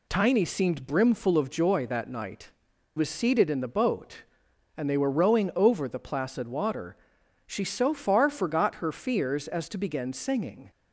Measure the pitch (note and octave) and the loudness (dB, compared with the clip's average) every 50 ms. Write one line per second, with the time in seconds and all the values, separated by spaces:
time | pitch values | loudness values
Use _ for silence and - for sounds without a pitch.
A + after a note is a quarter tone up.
0 | _ _ - F3+ G3 B3 C4+ A#3 F3 - - - F#3 F3+ E3+ C#3 B2+ - C#3 E3+ | _ _ -2 2 2 4 4 4 2 0 0 0 2 2 2 -2 -4 0 2 4
1 | A3+ B3 A3+ - - G3 F3 D#3 C#3 C3 - - E3 F3+ G3+ D#3 B2+ A2 A#2+ A#2+ | 4 4 4 4 2 2 4 4 2 0 0 0 2 2 2 0 0 -2 -4 -4
2 | - - B2 A#2 A2 F#2+ G2 _ - - _ _ _ _ _ _ _ _ _ D3+ | -4 -6 -8 -6 -6 -8 -10 _ -18 -20 _ _ _ _ _ _ _ _ _ -2
3 | D#3+ - - - - A#3+ C4 A#3+ F#3+ D3+ D3 C3 B2+ A#2+ - G3+ A#3+ G#3+ A#2 F2+ | -2 -2 -2 -2 0 2 4 4 4 4 2 -2 -4 -2 0 2 2 2 2 -2
4 | - - - - - _ _ _ _ _ _ _ _ _ _ - D3+ C#3 C#3+ C#3+ | -6 -16 -20 -20 -20 _ _ _ _ _ _ _ _ _ _ -6 -2 0 2 2
5 | C#3 C#3 C3+ D3+ F3 G#3 A#3 A3+ G3+ F3+ - F3+ G3 A#3 A#3+ E3+ C#3+ A#2+ - B2 | 2 2 2 2 4 4 4 2 2 0 2 4 4 4 4 2 -2 -4 -6 -8
6 | - - - C3+ C3 B2+ - C#3+ B2 A#2 A#2+ C#3+ F#3+ A3 F#3 B2+ F2+ F#2 G#2+ _ | -8 -6 -4 -4 -4 -4 -6 -8 -8 -4 -4 -4 -2 -2 -4 -6 -8 -10 -12 _
7 | _ _ _ _ _ _ _ _ _ - - - F#3+ - - - A#3+ C#4+ D#4 - | _ _ _ _ _ _ _ _ _ -10 -6 -4 -4 -4 -2 0 0 0 0 -2
8 | - G#3 F#3+ A3 C4+ D4 C#4+ - G3 D#3 D#3 D#3+ F#3+ G3 - - F#3+ D#3+ D3+ - | 0 2 4 4 4 2 2 -2 -4 0 2 0 0 0 -2 -4 -6 -6 -6 -4
9 | - B3+ B3+ G3 C#3 B2+ C#3 D3 C#3+ - - E3 D#3+ - - F#3 G3+ E3+ D3+ C3+ | -4 -2 -2 0 0 0 -2 -4 -4 -4 -6 -6 -6 -6 -6 -6 -4 -4 -4 -4
10 | B2 B2+ C3 - - - C4+ B3 F3 A2 G2+ G2+ C3+ G#2 _ _ _ _ | -4 -4 -6 -6 -4 -2 -2 -2 -2 -6 -10 -14 -20 -20 _ _ _ _